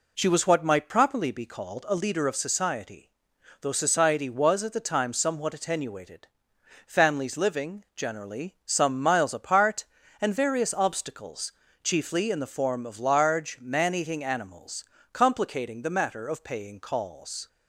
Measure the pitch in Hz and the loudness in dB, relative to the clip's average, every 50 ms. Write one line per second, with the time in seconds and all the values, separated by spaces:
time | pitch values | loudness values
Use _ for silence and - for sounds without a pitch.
0 | _ _ _ - - 185 170 170 - 190 175 165 156 160 151 151 - _ - 220 | _ _ _ 0 2 4 4 4 6 6 6 6 6 2 2 2 2 _ 4 4
1 | 269 285 285 247 175 131 107 123 117 _ - - 101 90 101 127 - - 202 175 | 4 4 2 -2 -2 -4 -4 -6 -10 _ -8 -10 -8 -8 -8 -10 -2 -2 -2 0
2 | 180 208 185 165 147 135 127 - - 135 - - 185 175 147 113 95 - 101 73 | 0 -2 0 2 0 0 0 -2 -4 -4 -2 -2 0 -2 -2 -4 -8 -12 -18 -20
3 | _ _ _ _ _ _ _ _ _ - - _ - 139 135 - - 143 - 165 | _ _ _ _ _ _ _ _ _ -20 -20 _ -4 -4 -2 0 0 0 4 4
4 | 165 160 151 147 143 131 113 127 147 156 185 196 208 220 - 226 - - 165 139 | 4 4 4 2 -2 -6 -2 2 4 4 4 2 -2 -4 -6 -6 -6 0 0 0
5 | 127 123 120 - - 165 165 151 151 156 156 147 - 165 165 160 139 117 101 95 | 0 0 -2 -2 -2 -2 -2 -2 -6 -6 -6 -6 -4 -4 -4 -2 -2 -6 -8 -10
6 | 90 87 87 - - _ _ _ _ _ _ _ _ _ - - _ _ - 185 | -14 -14 -18 -20 -20 _ _ _ _ _ _ _ _ _ -20 -20 _ _ 4 6
7 | 165 156 147 139 135 123 - 151 185 208 160 147 139 160 190 208 _ _ _ - | 6 6 4 0 -4 -4 -2 0 0 0 0 -2 -6 -6 -8 -14 _ _ _ -6
8 | 147 117 110 107 101 101 104 117 160 190 _ _ _ - - - 147 139 131 131 | -6 -6 -6 -8 -10 -8 -8 -8 -8 -10 _ _ _ -4 2 4 4 4 2 2
9 | 139 156 180 175 151 123 - 113 - - 185 196 208 214 208 - - _ _ _ | 2 4 4 4 4 2 -2 -10 0 4 6 6 6 4 0 -4 -12 _ _ _
10 | _ _ _ _ 208 214 196 233 277 285 269 247 226 - - 180 190 190 - - | _ _ _ _ -2 0 0 0 0 0 2 0 0 0 2 2 0 0 0 -2
11 | - - - - 107 87 76 - - - _ _ _ _ _ _ _ - 185 160 | -8 -10 -12 -12 -14 -14 -10 -10 -10 -12 _ _ _ _ _ _ _ 0 0 0
12 | - - 165 170 202 226 202 151 135 - - - 135 131 127 123 120 117 104 107 | -2 0 -2 -2 0 0 -2 -4 -4 -6 -4 -2 -2 0 -2 -4 -6 -10 -10 -4
13 | 120 131 139 143 151 156 160 165 156 - - _ 120 127 127 147 170 180 180 180 | 0 2 4 4 4 4 2 0 -4 -8 -16 _ -10 -4 0 0 0 0 0 -4
14 | 160 156 165 151 139 135 131 120 107 92 90 - - - - - - _ _ _ | -4 -4 -6 -6 -4 -4 -4 -4 -6 -12 -16 -20 -16 -14 -14 -14 -14 _ _ _
15 | _ _ _ - 247 262 254 - 196 - - 139 120 113 113 117 120 160 180 190 | _ _ _ 4 4 4 4 0 -4 -4 -2 -6 -6 -6 -8 -6 -6 -2 0 0
16 | 175 117 - 113 113 135 156 - _ - 139 110 101 101 101 101 - - 143 120 | -2 -2 -4 -10 -6 -6 -8 -8 _ -8 -8 -8 -8 -10 -14 -16 -8 -4 -4 -2
17 | 104 90 82 - 76 - - - - _ _ _ _ | -4 -4 -10 -16 -14 -12 -12 -12 -12 _ _ _ _